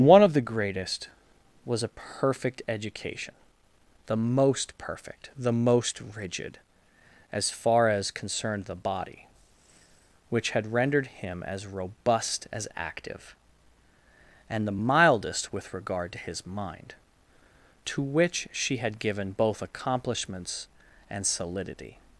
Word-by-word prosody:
One 180 +9 +13
of 205 -5 +9
the 135 -6 +2
greatest 100 -5 -2 0.6
was - - -1
a - - -3
perfect 130 -1 -2
education 110 -2 -6 0.7
the 110 - 0
most 130 +4 +3
perfect, - - -11
the 125 -2 +1
most 120 0 +4 0.2
rigid, 95 -5 -7 0.8
as - - +2
far 115 -1 +5
as 100 -2 +1
concerned 105 0 -3
the 90 -1 -10
body, 95 -2 -5 1.0
which 115 -1 +1
had 110 -1 -1
rendered 135 +2 +3
him 90 -3 -8
as 95 +1 -7
robust 100 +5 0
as - - -5
active; - - -9 1.1
and 110 -1 -1
the 100 0 -2
mildest 135 - +5
with - - -8
regard 90 -1 -5
to - - -10
his - - -8
mind, 95 -2 -9 0.9
to - - -2
which 160 +6 +2
she 135 - 0
had 115 -3 -4
given 100 -3 -2
both 105 0 +1
accomplishments 120 -8 -4 0.4
and 100 -1 -4
solidity. 95 -1 -3
110 Hz, 120 wpm, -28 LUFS, 100-125 Hz, 1.1 s, One